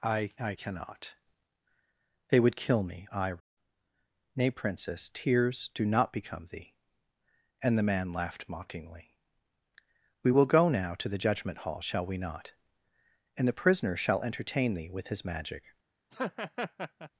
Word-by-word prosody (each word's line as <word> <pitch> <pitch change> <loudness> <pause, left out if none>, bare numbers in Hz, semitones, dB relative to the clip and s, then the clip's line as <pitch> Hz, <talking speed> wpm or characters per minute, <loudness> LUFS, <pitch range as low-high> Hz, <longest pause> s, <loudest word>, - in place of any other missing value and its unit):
I, 110 -2 0
I 105 -5 -3
cannot. 95 -2 -10 1.2
They 125 - +8
would 120 -1 +5
kill 120 -5 +2
me, 90 +1 -9
I," 95 -3 -2 1.0
"Nay, 130 0 +3
princess, 105 -7 -1
tears 125 0 +3
do 110 - 0
not 110 +4 +3
become 85 -6 -8
thee;" - - -14 0.9
and 120 -3 +3
the 105 -1 +3
man 95 -2 0
laughed 85 0 -6
mockingly." 80 -1 -13 1.0
We 125 - +6
will 140 +2 +8
go 160 +5 +7
now 90 - -1
to - - -4
the 100 - -3
judgment 105 +1 -1
hall, - - -7
shall 90 - -1
we 95 0 -5
not? 85 -5 -9 0.8
And 130 - 0
the 125 0 +1
prisoner 185 - +4
shall - - +2
entertain 125 -5 -1
thee 85 -1 -8
with 95 0 -9
his 105 -1 -1
magic." 80 -4 -8
100 Hz, 140 wpm, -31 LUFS, 90-120 Hz, 1.2 s, They